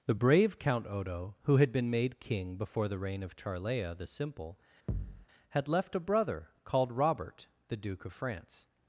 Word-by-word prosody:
The 120 - +4
brave 155 - +7
Count 125 -6 +1
Odo, 95 -1 -6
who 145 -2 +6
had 140 -3 +7
been 125 -3 +1
made 120 +1 +1
king 95 -5 -4
before 110 0 -1
the 100 -2 -5
reign 95 0 -5
of 90 - -9
Charlea 100 -1 -3
the 90 - -9
Simple, 140 - -7 0.9
had 145 -1 0
left 185 +5 +1
a 190 - +1
brother, 180 - +1 0.2
called 130 -2 +2
Robert, 150 +5 0 0.2
the - - -3
Duke 100 -3 -8
of - - -10
France. - - -7
115 Hz, 175 wpm, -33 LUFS, 95-145 Hz, 0.9 s, brave